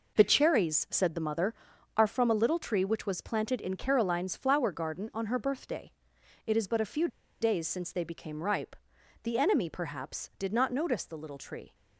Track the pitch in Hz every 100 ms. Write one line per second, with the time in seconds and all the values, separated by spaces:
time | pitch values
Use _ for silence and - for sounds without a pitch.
0 | _ - 202 - 302 285 170 156 - -
1 | 180 156 156 151 196 - - - _ -
2 | 220 - 240 220 233 330 - 196 190 214
3 | - 180 - 220 220 254 185 190 - 269
4 | 190 175 185 - 262 294 240 156 160 156
5 | 214 220 214 247 277 269 - 156 - _
6 | _ _ - - - 220 196 226 214 294
7 | 330 _ _ _ 226 190 160 180 180 180
8 | 165 - 160 151 180 180 131 - _ _
9 | _ _ 233 233 320 311 170 - 165 147
10 | 139 - - _ 190 220 262 247 330 233
11 | - 156 151 139 - 131 - _ _